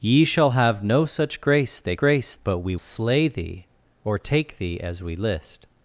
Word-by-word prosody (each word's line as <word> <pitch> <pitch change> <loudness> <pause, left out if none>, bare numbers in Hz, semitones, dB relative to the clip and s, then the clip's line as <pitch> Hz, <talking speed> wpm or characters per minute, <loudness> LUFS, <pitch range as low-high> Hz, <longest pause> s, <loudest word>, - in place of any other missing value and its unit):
"Ye 135 +9 +6
shall 155 -3 +4
have 115 -5 +2
no 130 +10 +3
such 155 0 -3
grace," 145 -4 +2
they 90 - -4
grace; 145 -3 +2
"but 95 -3 -1
we 90 0 -4
slay 125 - +1
thee, 90 - -7 0.4
or 105 -1 -2
take 150 +1 -1
thee 90 -3 -6
as 85 +1 -8
we 85 -1 -8
list." 95 -4 -5
115 Hz, 185 wpm, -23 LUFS, 90-145 Hz, 0.4 s, Ye